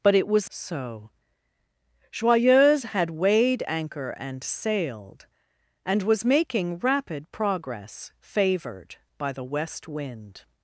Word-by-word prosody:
But 200 -1 +6
it 195 - +4
was 210 -1 +2
so; 120 -9 -9 1.0
Joyeuse 255 +4 +6
had 180 -7 -1
weighed 215 +9 +3
anchor 155 -4 -5
and 130 -1 -9
sailed, 145 - -4 0.6
and 195 +2 +1
was 220 +2 +1
making 240 - +1
rapid 195 - -2
progress, 160 - -5
favored 185 - -2 0.2
by 140 - -3
the 130 -1 -9
west 150 +6 -5
wind. 125 -10 -10
180 Hz, 115 wpm, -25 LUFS, 135-220 Hz, 1.0 s, But